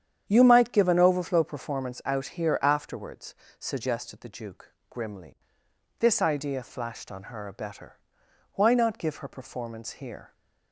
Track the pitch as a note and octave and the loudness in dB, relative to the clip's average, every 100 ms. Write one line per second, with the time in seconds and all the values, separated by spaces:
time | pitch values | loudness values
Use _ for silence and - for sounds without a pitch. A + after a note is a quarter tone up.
0 | _ _ _ G#3+ B3+ A#3+ A#3+ G#3+ F3+ F3 | _ _ _ 6 8 8 6 2 4 6
1 | F3+ F3+ F3 E3+ D#3 C#3+ - C#3 C3 B2 | 6 4 0 0 0 -6 -4 -4 -4 -6
2 | - C#3 C3 - E3 D3 C#3+ D3 - A2 | -4 -4 -4 -2 0 2 2 0 -2 -10
3 | G2 C2 - - - _ - C3 B2+ A#2 | -10 -12 -18 -20 -20 _ -8 -4 -2 -4
4 | - A2 A2+ - G#2+ F2+ - _ _ B2 | -6 -14 -16 -12 -12 -12 -20 _ _ -6
5 | A2 G2+ D#2+ _ _ _ _ _ _ _ | -6 -8 -16 _ _ _ _ _ _ _
6 | A#3 G#3+ F3 D3 C#3+ C3+ - - A#2 A#2 | 2 4 0 0 -2 -4 -6 -8 -8 -8
7 | - F#2+ G2 A2+ G#2 G2 G#2 - - _ | -12 -14 -10 -10 -10 -8 -10 -10 -18 _
8 | _ _ _ _ _ - G#3+ B3 A3+ G#3+ | _ _ _ _ _ 2 4 4 2 0
9 | D#3+ - C#3 - - B2+ A#2 A2+ A2+ - | -4 -4 -12 -12 -10 -8 -6 -8 -12 -10
10 | C3 G2+ - _ _ _ _ | -10 -10 -16 _ _ _ _